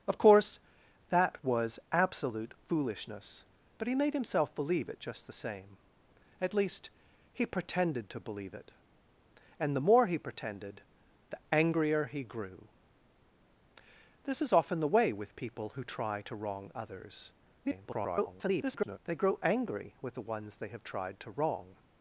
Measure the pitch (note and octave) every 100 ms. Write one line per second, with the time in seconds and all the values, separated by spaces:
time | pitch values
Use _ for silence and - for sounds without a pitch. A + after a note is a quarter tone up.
0 | - - A3 G#3 - - _ - - _
1 | - F3 F#3 - C3 A#2 A#2 - _ E3
2 | F#3 - C3+ A2 A2+ - - E3 C3 G2+
3 | - G2+ - - - _ _ _ A3+ C4
4 | D4 C#4+ A#3+ F#3 D3+ - C#3+ F3 A2 -
5 | - - - - A#2+ G2+ G2 G2+ _ _
6 | _ _ _ - F3+ G#3 G3 - - _
7 | - _ _ - A#3+ F#3 - F3+ F3 C3
8 | G#2 A#2 - G2+ G2 A2+ - - _ _
9 | _ _ _ - - - D3+ C#3 D#3 A#3+
10 | G#3 E3+ C3 - A#2+ G2+ G2+ G2+ - _
11 | _ _ _ - _ D#3 E3 E3 D3+ D3+
12 | C#3 C#3+ A#2 A#2 G2 F#2 - _ _ _
13 | _ _ _ _ _ _ _ - - -
14 | - _ - C4+ D4 F3 D#3 E3+ D3+ G3+
15 | G#3 G2+ G#2 - A#2 - G#2+ - B2 -
16 | A2 G#2 G2+ G#2+ G#2 G2 G2 B2+ A2 F#2+
17 | - - - _ - _ C4+ C#4 - -
18 | G2+ F2 - F#2 G3 F#3 C4+ - - G2
19 | - E3+ F#3+ - E3 A#3 G#3+ G#2 G2+ -
20 | B2+ B2+ G#2+ G#2+ G#2+ - G#2+ A2 - G#2+
21 | F#2 G#2 A#2+ G#2 D#3 G2 F#2 F#2+ _ _